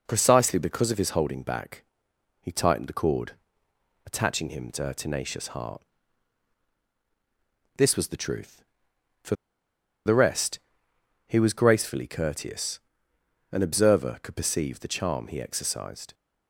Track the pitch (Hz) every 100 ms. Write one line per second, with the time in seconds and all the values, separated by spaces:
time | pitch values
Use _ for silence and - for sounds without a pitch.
0 | - 110 - 127 120 90 85 - 117 104
1 | 92 85 73 67 64 60 - - _ _
2 | _ _ _ _ - - 87 67 67 -
3 | 82 67 57 - _ _ _ _ _ _
4 | - - 110 - 78 73 60 - 71 65
5 | - 69 65 - - 65 57 - _ _
6 | _ _ _ _ _ _ _ _ _ _
7 | _ _ _ _ _ _ _ - 139 -
8 | 82 - - 57 - - _ _ _ _
9 | _ _ - 104 _ _ _ _ _ _
10 | - 117 110 - - - _ _ _ _
11 | _ _ _ 117 110 - 120 113 - 64
12 | 62 - 78 - 58 - - - _ _
13 | _ _ _ _ _ 98 92 87 107 98
14 | 65 60 - - - - 71 62 - -
15 | 92 67 58 73 57 - - - 50 -
16 | - _ _ _